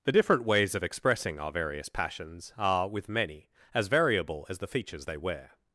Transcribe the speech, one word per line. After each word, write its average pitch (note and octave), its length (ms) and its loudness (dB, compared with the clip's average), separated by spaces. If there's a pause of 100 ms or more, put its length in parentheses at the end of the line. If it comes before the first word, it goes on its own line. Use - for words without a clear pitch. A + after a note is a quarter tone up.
The - 80 0
different C#3+ 360 4
ways G#2 300 4
of F#2 80 0
expressing F2 580 -2
our D2+ 100 -4
various D2 380 -4
passions E2+ 680 -6
are, F#2+ 300 2
with G2+ 220 -6
many, G2+ 400 -4 (240)
as G#2+ 160 2
variable G2 580 2
as F#2 120 -8
the G2 80 -6
features D#2 400 -6
they E2 100 -6
wear. D2 400 -6 (180)